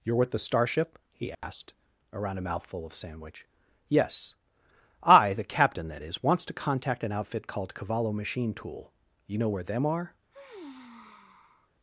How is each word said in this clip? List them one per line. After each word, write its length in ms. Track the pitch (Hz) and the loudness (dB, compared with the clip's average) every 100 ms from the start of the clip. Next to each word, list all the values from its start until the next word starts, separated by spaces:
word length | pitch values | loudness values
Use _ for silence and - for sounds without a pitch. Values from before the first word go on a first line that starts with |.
"You're 120 | 110 | 0
with 160 | 120 127 | 2 2
the 80 | 110 | 2
starship?" 580 | - 120 120 - 165 - _ | 2 4 4 2 -2 -6 _
he 200 | _ - | _ -8
asked, 440 | - 90 - - _ _ _ _ | -8 -10 -10 -14 _ _ _ _
around 280 | 101 101 95 | -6 -4 -4
a 80 | 92 | -2
mouthful 400 | 87 - 90 80 | -4 -4 -10 -6
of 80 | |
sandwich. 520 | - 85 80 78 - - _ _ _ _ | -6 -6 -10 -12 -14 -20 _ _ _ _
"Yes. 460 | 143 - - - - _ _ _ _ _ _ | 2 2 -4 -6 -14 _ _ _ _ _ _
I, 300 | - 175 104 | 10 10 10
the 100 | 101 | 0
captain, 460 | - - 143 - 80 | -4 2 2 2 -8
that 120 | 73 | -8
is, 220 | 78 92 | -8 -2
wants 220 | 135 175 - | 2 2 0
to 80 | |
contact 500 | - - 135 143 120 | -4 -2 0 -2 -2
an 80 | 107 | -2
outfit 360 | 104 107 113 - | -2 -4 -6 -6
called 280 | - 95 - | -6 -6 -8
Cavallo 380 | 98 113 113 | -4 0 0
Machine 400 | 104 104 127 117 | -2 -4 -2 -2
Tool. 400 | 98 87 67 - _ _ _ - | -4 -8 -10 -14 _ _ _ -6
You 120 | 104 | -2
know 100 | 113 | 0
where 140 | 98 | 0
them 220 | 90 110 147 | -2 0 0
are?" 300 | 165 175 _ _ 539 554 427 294 262 240 233 214 - - - - _ _ _ | -2 -6 _ _ -20 -18 -16 -16 -16 -20 -20 -20 -20 -20 -20 -20 _ _ _